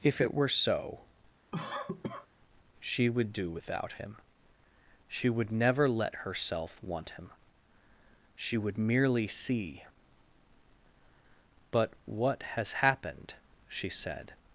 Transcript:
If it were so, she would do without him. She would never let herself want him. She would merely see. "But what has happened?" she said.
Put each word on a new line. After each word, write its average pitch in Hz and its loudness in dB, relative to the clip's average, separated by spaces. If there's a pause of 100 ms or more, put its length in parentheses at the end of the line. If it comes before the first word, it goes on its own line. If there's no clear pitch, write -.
If 147 4
it 123 2
were 143 2
so, - 0 (1800)
she - 2
would 117 2
do 95 -2
without - -6
him. 104 -10 (920)
She - 2
would 113 0
never 127 4
let 110 0
herself - -4
want 82 -6
him. 90 -14 (1080)
She - -2
would 104 0
merely 117 4
see. 98 -4 (1900)
"But 113 4 (120)
what 117 -2 (140)
has - -2
happened?" - 0 (320)
she - -6
said. - -6 (200)